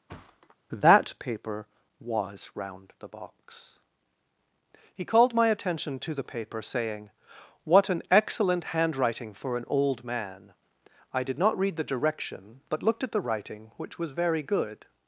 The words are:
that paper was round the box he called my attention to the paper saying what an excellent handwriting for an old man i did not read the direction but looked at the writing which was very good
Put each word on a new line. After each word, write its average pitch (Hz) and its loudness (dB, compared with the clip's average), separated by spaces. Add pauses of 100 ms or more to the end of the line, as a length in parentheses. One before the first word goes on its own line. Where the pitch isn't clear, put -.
(720)
that 151 6
paper 107 -6 (320)
was 101 -4
round 95 -10
the 101 -14
box - -18 (1120)
he 190 -8
called 233 6
my 233 4
attention 165 -2
to 160 -6
the 135 -4
paper 113 -6
saying 107 -4 (560)
what 185 6
an 170 0
excellent 180 4
handwriting 131 0
for 123 -4
an 120 -4
old 139 0
man 101 -6 (580)
i 131 0
did 127 -2
not 202 2
read 190 0
the 151 -4
direction 131 -4
but 156 -2
looked 220 0
at 254 -6
the 214 0
writing 110 -6
which 160 -10
was 165 -4
very 160 0
good 135 -2 (240)